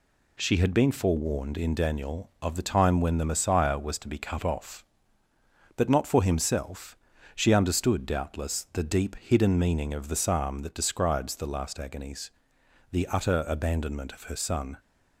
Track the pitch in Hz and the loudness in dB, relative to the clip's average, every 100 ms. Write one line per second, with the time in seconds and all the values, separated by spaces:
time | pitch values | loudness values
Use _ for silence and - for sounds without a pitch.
0 | _ _ _ - - 95 92 95 139 - | _ _ _ -8 0 4 4 4 2 2
1 | 95 80 78 71 69 76 82 80 80 76 | 2 2 0 -2 -4 -2 -2 0 0 0
2 | 69 82 98 _ 85 82 - 101 92 90 | -4 -8 -10 _ -6 -4 0 4 6 4
3 | 85 82 80 78 - 92 76 71 73 - | 2 2 0 0 2 2 2 0 -4 -8
4 | 73 73 - 80 90 73 - - _ _ | -8 -10 -8 -4 -4 -4 -8 -20 _ _
5 | _ _ _ _ _ _ _ - 117 143 | _ _ _ _ _ _ _ -4 2 2
6 | - 139 95 82 - 107 71 92 - - | 4 4 4 2 2 -2 -4 -14 -18 -20
7 | _ _ - - 117 104 92 90 131 90 | _ _ -20 0 4 6 4 2 2 0
8 | 65 73 71 - 69 - - - 80 95 | -2 -4 -4 -8 -6 -6 -6 -4 0 0
9 | 98 - - 117 104 90 87 80 73 73 | 0 -6 2 4 6 4 4 2 -2 -6
10 | 71 78 - 82 67 69 69 - - - | -4 -4 0 0 -2 -6 -10 -4 -4 0
11 | 87 71 64 - 76 69 67 - 69 67 | 0 0 -4 -8 -6 -6 -8 -8 -10 -10
12 | 69 71 - _ _ _ _ _ _ - | -10 -12 -16 _ _ _ _ _ _ -2
13 | - 92 - 87 76 78 82 82 73 71 | 0 0 0 0 0 -2 0 0 -2 -6
14 | 67 - - 71 - 82 67 - _ _ | -10 -14 -12 -8 -4 -4 -4 -12 _ _
15 | _ _ | _ _